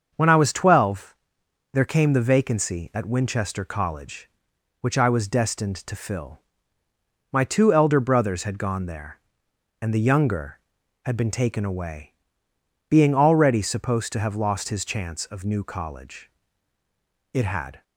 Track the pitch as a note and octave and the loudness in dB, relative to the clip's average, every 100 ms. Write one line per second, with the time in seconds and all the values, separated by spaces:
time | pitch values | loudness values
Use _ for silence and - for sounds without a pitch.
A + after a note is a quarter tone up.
0 | _ - D#3+ D#3+ D3 - F#3+ D#3+ G2+ G2 | _ 0 4 6 4 2 6 6 4 -2
1 | - _ _ _ _ _ _ C3+ C3 D#3+ | -12 _ _ _ _ _ _ -2 0 2
2 | D3+ C3+ A#2 C3 C3 A2 - F2 E2 - | 2 2 4 2 2 -4 -4 -6 -6 -8
3 | G2+ B2 C3 B2 G2+ - F#2+ G#2+ F2+ D2+ | -4 -2 -2 -2 -4 -6 -8 -4 -4 -6
4 | C#2 - - _ _ _ _ _ B2 - | -14 -20 -20 _ _ _ _ _ -4 2
5 | B2 A#2+ G2+ B2 A2+ - G2+ F#2+ - G#2 | 2 2 0 0 0 -2 -6 -6 -10 -14
6 | - F#2+ C#2+ D#2 _ _ _ _ _ _ | -8 -8 -8 -18 _ _ _ _ _ _
7 | _ _ _ C3+ C3 - A3 D#3 D3+ C#3+ | _ _ _ -2 0 4 6 6 4 4
8 | B2 B2+ G#2 F2+ G#2 G2 G2+ F#2+ F2+ D#2+ | 4 2 2 -4 -6 -6 -4 -4 -6 -10
9 | D2 - _ _ _ _ _ _ A2 A2 | -14 -20 _ _ _ _ _ _ -2 0
10 | A2 C#3+ C#3+ F2+ C#2+ - _ _ _ _ | 2 2 2 -2 -8 -18 _ _ _ _
11 | - A#2 A2+ A2+ B2 A2+ G2+ F2+ E2+ D#2 | -8 -4 -4 -2 -2 -2 -4 -4 -8 -10
12 | D2 _ _ _ _ _ _ _ _ D#3 | -18 _ _ _ _ _ _ _ _ 4
13 | D3 C3+ D3 D#3+ D3 A#2 F#2+ A#2 - A#2 | 4 4 4 6 4 2 -2 -6 -2 -4
14 | - A2+ A2 G#2 G#2 G2 - G2+ - A2+ | -2 -4 -4 -2 -2 -2 -4 -8 -6 -8
15 | F2 E2 - G2+ G2 G#2 F#2+ F#2+ D#2+ C2+ | -8 -10 -12 -8 -4 -4 -4 -8 -8 -10
16 | C2 - - _ _ _ _ _ _ _ | -18 -20 -20 _ _ _ _ _ _ _
17 | _ _ _ C3+ G2+ F#2+ C2+ C2+ _ | _ _ _ -4 -2 -4 -8 -16 _